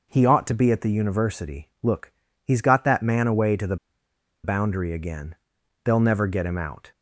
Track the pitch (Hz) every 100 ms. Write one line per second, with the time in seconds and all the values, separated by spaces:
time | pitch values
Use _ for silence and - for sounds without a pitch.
0 | _ 135 123 143 - 113 123 110 110 107
1 | 104 98 110 - 76 71 - _ 120 101
2 | - _ _ _ - 123 131 131 139 123
3 | 113 117 117 110 107 104 98 95 _ _
4 | _ _ _ _ - 101 104 95 87 82
5 | 82 78 76 - _ _ _ _ - 113
6 | 113 104 101 92 87 87 78 - - _